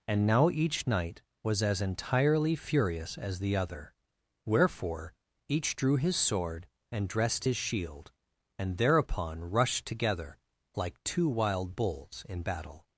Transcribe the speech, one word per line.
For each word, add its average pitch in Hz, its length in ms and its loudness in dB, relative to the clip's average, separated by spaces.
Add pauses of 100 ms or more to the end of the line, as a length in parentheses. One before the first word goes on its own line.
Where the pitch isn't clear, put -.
And 104 200 4
now 123 220 6
each 156 380 0
knight 87 340 -2 (220)
was 107 200 0
as 101 180 2
entirely 147 720 2
furious 90 640 -2
as 95 220 -6
the 98 160 0
other, 90 380 -4 (520)
wherefore, 92 680 0 (340)
each 147 280 -2
drew 139 220 2
his 165 180 0
sword 85 520 -2 (240)
and 101 180 -2
dressed 113 360 0
his 127 140 0
shield, 78 540 -6 (460)
and 92 200 -2
thereupon 87 720 0
rushed 120 340 0
together 101 520 -4 (380)
like 90 280 -4
two 170 260 0
wild 98 460 0
bulls 82 540 -4
in 87 140 -4
battle. 80 420 -8 (120)